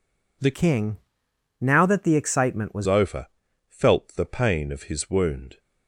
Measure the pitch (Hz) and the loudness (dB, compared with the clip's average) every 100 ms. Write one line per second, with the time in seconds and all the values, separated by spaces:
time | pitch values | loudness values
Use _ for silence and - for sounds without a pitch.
0 | _ _ _ _ 139 - 175 123 107 107 | _ _ _ _ -4 0 0 0 -2 -6
1 | _ _ _ _ _ _ 127 147 180 208 | _ _ _ _ _ _ 2 4 4 2
2 | 170 156 - 139 127 104 107 101 95 101 | 2 0 0 -2 0 -2 -6 -4 2 2
3 | 95 69 - _ _ _ _ - 127 92 | 2 -4 -12 _ _ _ _ 0 2 2
4 | _ - 80 - 120 82 73 71 - 76 | _ -8 -6 -2 -2 0 -4 -8 -10 -10
5 | - 95 87 67 64 - _ _ | -4 0 0 -4 -12 -20 _ _